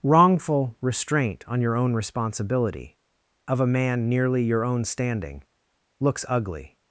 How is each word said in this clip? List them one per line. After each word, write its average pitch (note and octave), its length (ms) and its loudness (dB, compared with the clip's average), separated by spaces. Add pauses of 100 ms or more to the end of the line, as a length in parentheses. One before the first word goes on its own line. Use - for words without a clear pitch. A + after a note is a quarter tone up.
Wrongful D#3 760 4
restraint B2+ 640 -2
on B2 140 0
your A#2 140 0
own B2 180 2
responsibility A2 1040 -4 (500)
of C3 120 0
a C3 80 2
man B2 420 0
nearly B2+ 320 2
your A2+ 240 0
own B2 180 0
standing G2+ 600 -4 (560)
looks C3+ 280 -2
ugly. F#2+ 520 -4 (120)